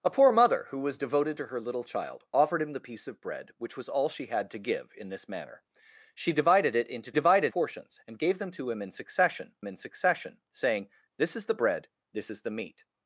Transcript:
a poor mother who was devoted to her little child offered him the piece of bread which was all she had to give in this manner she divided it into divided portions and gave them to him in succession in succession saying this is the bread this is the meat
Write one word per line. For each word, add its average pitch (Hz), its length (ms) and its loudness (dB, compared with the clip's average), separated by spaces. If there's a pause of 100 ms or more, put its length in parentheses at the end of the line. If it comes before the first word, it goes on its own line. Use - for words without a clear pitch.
a - 60 4
poor 269 220 8
mother 220 380 6
who 135 100 -6
was 135 180 -2
devoted 143 400 0
to 139 100 -8
her 123 140 -6
little 120 220 -6
child 76 400 -8 (100)
offered 156 260 4
him 151 140 -4
the 135 60 -6
piece 120 280 -10
of 120 140 -14
bread 73 380 -8
which - 180 -8
was 127 100 -8
all 143 220 0
she 147 180 -8
had 104 220 -4
to - 80 -10
give 98 400 -4
in 101 120 -12
this 95 200 -8
manner 85 320 -10 (540)
she - 180 -2
divided 151 420 4
it 117 120 2
into 120 240 -10
divided 160 420 4
portions - 580 -4
and 113 140 -14
gave 180 180 2
them 185 140 -6
to 131 180 -6
him 110 100 -4
in 98 120 -6
succession - 720 -2
in 98 120 -8
succession - 720 -4
saying 107 380 -2 (280)
this 165 200 -2
is 208 100 -6
the 220 80 -2
bread 92 320 0 (260)
this 107 200 -6
is 101 100 -10
the - 80 -8
meat 107 360 -10 (200)